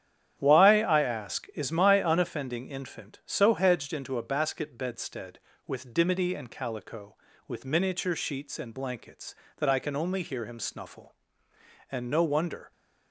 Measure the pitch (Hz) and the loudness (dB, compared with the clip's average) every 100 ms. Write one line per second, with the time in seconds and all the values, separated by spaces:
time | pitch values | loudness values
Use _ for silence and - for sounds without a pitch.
0 | _ _ _ _ 139 151 196 214 214 156 | _ _ _ _ 6 8 8 6 4 2
1 | 135 113 98 - - - 139 165 196 196 | 2 -2 -6 -10 -10 -8 -4 4 6 6
2 | 180 165 175 156 131 120 131 135 131 - | 4 2 0 -4 -4 -6 -6 -8 -8 -12
3 | 101 - - - 208 170 185 175 - 147 | -16 -20 -10 2 4 4 4 2 -2 -6
4 | 135 127 - 139 156 - 143 123 131 113 | -2 -4 -2 -2 -2 -4 -8 -4 -6 -6
5 | - 113 92 - _ _ - 131 127 117 | -10 -10 -12 -14 _ _ -6 -6 -2 2
6 | 175 185 180 175 127 - 123 110 - 113 | 2 2 -2 -4 -10 -6 -4 -4 -8 -12
7 | 101 _ _ _ - 120 131 160 190 185 | -12 _ _ _ -10 -8 -2 0 0 -2
8 | 185 165 - 139 143 - 120 113 135 123 | -4 -4 -4 -6 -8 -10 -8 -6 -6 -6
9 | - - - - - _ 135 135 151 139 | -12 -16 -16 -18 -20 _ 0 0 0 -2
10 | 175 190 180 127 110 117 - 120 92 - | -2 -2 -4 -4 -6 -6 -8 -8 -12 -14
11 | - _ _ _ _ _ - - _ 127 | -20 _ _ _ _ _ -20 -20 _ -6
12 | 123 151 165 147 170 98 - _ _ _ | 0 0 2 2 0 -6 -12 _ _ _
13 | _ | _